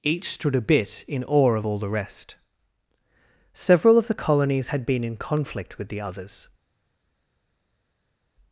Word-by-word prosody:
Each 165 +5 -1
stood 145 -4 -2
a 130 - +1
bit 105 -1 +1
in 135 -4 -5
awe 135 -5 +4
of 110 0 -3
all 105 -1 -3
the 100 -1 -5
rest. 105 -1 -7 1.2
Several 205 +6 +6
of 230 -1 +3
the 220 - 0
Colonies 140 - 0
had 140 -4 -4
been 125 -2 -1
in 115 -1 -6
conflict 135 - -5
with 100 - -9
the 105 -1 -8
others. 95 -1 -9
130 Hz, 150 wpm, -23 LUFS, 105-150 Hz, 1.2 s, Several